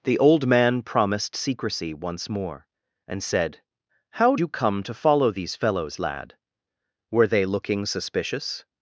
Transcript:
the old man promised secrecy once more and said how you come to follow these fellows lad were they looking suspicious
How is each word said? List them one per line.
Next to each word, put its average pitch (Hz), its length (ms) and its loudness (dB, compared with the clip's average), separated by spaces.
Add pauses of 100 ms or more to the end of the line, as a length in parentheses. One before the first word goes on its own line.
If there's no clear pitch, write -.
the 127 140 2
old 143 300 6
man 123 340 4
promised 104 540 0
secrecy 127 580 -6
once 85 340 -8
more 92 380 -6 (420)
and 95 140 -8
said 85 400 -2 (560)
how 247 220 4
you 170 80 0
come 101 340 -2
to 113 120 -10
follow 147 360 2
these 95 280 -6
fellows 90 420 -2
lad 71 360 -6 (760)
were 113 160 4
they 101 180 2
looking 101 400 -2
suspicious - 800 -6 (180)